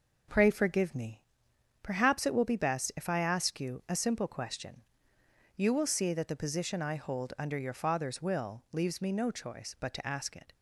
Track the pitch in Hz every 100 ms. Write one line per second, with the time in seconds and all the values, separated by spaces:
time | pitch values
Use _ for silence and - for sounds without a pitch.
0 | _ _ _ - 208 - 196 190 180 127
1 | 110 104 _ _ _ _ _ _ - 190
2 | 247 277 285 240 240 233 143 131 - -
3 | - 170 170 180 - - 131 127 - 180
4 | 233 226 190 - 117 - 95 - _ _
5 | _ _ _ _ _ - 202 262 302 -
6 | 185 165 160 151 151 160 175 185 151 151
7 | - 127 127 - 147 143 131 123 160 165
8 | 143 - 175 180 110 110 _ 156 175 -
9 | 190 196 240 - 123 117 113 - 127 -
10 | - 139 - - - _